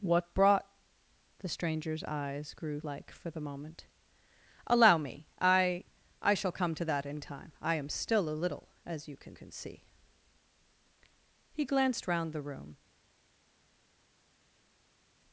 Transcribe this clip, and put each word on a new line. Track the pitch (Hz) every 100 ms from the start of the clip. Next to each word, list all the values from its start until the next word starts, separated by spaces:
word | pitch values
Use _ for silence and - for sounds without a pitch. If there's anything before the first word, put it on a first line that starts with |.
"What | 180 170 -
brought" | - 196 202 - _ _ _ _ _ _ _
The | 180
stranger's | - 170 156 160 156
eyes | - 151 143 143 147
grew | - 156 147
like | 151 143 -
for | - 170
the | 156
moment. | 151 139 151 160 - _ _ _ _ _ _ - -
"Allow | 240 226 165
me, | 143 - - _
I | 185 185 185 175 - _ _ _
I | 202
shall | 208 190
come | - 175 160
to | 160
that | 143
in | 143 147
time. | - 143 156 -
I | 160
am | 165 143
still | - - 220 160
a | 156
little | 170 131 - _ -
as | 160 -
you | 139
can | -
can | - -
see." | - - - _ _ _ _ _ _ _ _ _ _ _ _ _ _ _ _ _
He | -
glanced | 277 269 269 240 -
round | 170 165
the | 151
room. | 143 139 143 147 _ _ _ _ _ _ _ _ _ _ _ _ _ _ _ _ _ _ _ _ _ _ _ _ _